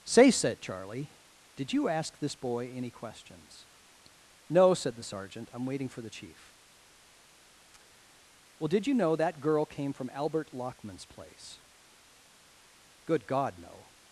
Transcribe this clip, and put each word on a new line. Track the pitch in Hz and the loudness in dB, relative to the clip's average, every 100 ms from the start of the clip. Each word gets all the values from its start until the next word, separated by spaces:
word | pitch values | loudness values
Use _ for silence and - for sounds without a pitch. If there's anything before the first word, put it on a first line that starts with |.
"Say," | - - 262 | 6 10 10
said | - 131 101 | 8 0 -2
Charlie. | - 92 95 120 147 - - - - | -8 -10 -8 -10 -10 -14 -20 -20 -20
"Did | - 135 | -10 -2
you | 277 262 | 0 0
ask | 160 151 - | -2 -4 -6
this | 147 | -6
boy | - 127 120 123 | -4 -4 -4 -4
any | 127 123 | -8 -8
questions?" | - 113 - - 90 82 - - - - - - - - - - | -8 -14 -14 -20 -20 -20 -20 -20 -20 -20 -20 -20 -20 -20 -20 2
"No," | 160 185 | 6 6
said | 180 139 | 6 -2
the | 117 | -6
sergeant, | - 101 95 113 117 | -12 -12 -12 -14 -14
"I'm | 120 127 | -8 -6
waiting | 135 131 | -4 -6
for | - | -10
the | 110 | -14
chief." | - 90 76 - - - - - - - - - - - - - - - - - - - - - - | -14 -16 -18 -20 -20 -20 -20 -20 -20 -20 -20 -20 -20 -20 -20 -20 -20 -20 -20 -20 -20 -20 -20 -20 -6
"Well, | 156 | 0
did | 196 220 | 2 2
you | |
know | 262 165 160 | 2 2 2
that | 160 156 | 0 0
girl | 147 151 | 2 2
came | 151 - 139 | 0 -4 -6
from | 135 127 | -6 -8
Albert | 139 151 160 147 | -4 -2 -2 -4
Lockman's | 131 123 - 104 90 - | -8 -10 -10 -14 -14 -18
place?" | - 78 - - - - - - - - - - - - - - - - - - | -20 -20 -20 -20 -20 -20 -20 -20 -20 -20 -20 -20 -20 -20 -20 -20 -20 -20 -18 -2
"Good | 160 - | -2 0
God, | 131 131 90 | -2 -2 -6
no!" | 85 90 - - - | -20 -20 -20 -20 -20